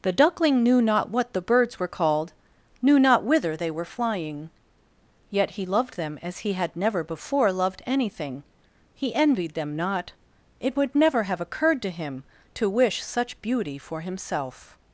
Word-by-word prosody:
The 185 - +1
Duckling 290 - +4
knew 250 +1 +6
not 215 -3 +2
what 245 +1 -1
the 185 - -2
birds 240 +4 +3
were 180 - -1
called, 155 -2 0 0.5
knew 280 +3 +7
not 265 -3 +6
whither 250 - +2
they 165 +1 -3
were 165 +2 -5
flying; 165 -9 -4 0.8
yet 200 -2 +1
he 195 -3 -6
loved 215 +7 0
them 155 -3 -5
as 180 +1 -7
he 205 -2 -2
had 180 -3 -3
never 190 -1 0
before 190 - 0
loved 185 0 -2
anything. 190 - -3 0.5
He 260 -4 -4
envied 240 - +2
them 150 -2 -5
not; 180 +2 -3 0.5
it 260 0 -2
would 280 -1 0
never 290 -6 +5
have 185 -3 -4
occurred 305 - +1
to 195 - -3
him 145 -6 -8 0.3
to 215 -4 0
wish 235 0 +2
such 245 +1 -4
beauty 215 - -3
for 160 +3 -9
himself. 155 -7 -7
195 Hz, 175 wpm, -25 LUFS, 165-250 Hz, 0.8 s, knew